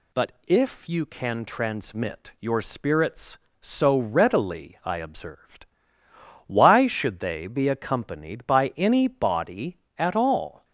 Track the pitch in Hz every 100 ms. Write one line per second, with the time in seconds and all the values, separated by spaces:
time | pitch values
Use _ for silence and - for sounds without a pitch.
0 | _ - 117 _ - 185 262 - - 170
1 | 147 - 123 117 110 - 113 107 - 110
2 | 113 - - _ 113 113 - - 139 156
3 | 160 - - - _ _ - - 147 135
4 | 110 123 233 190 98 82 69 - 87 85
5 | 80 78 85 71 _ - - _ _ _
6 | _ - - - - 101 143 220 262 -
7 | 131 87 92 80 90 123 135 135 - 127
8 | 110 80 78 113 - 135 135 - 196 254
9 | 262 - 101 85 82 92 151 - _ -
10 | 170 208 262 254 76 - _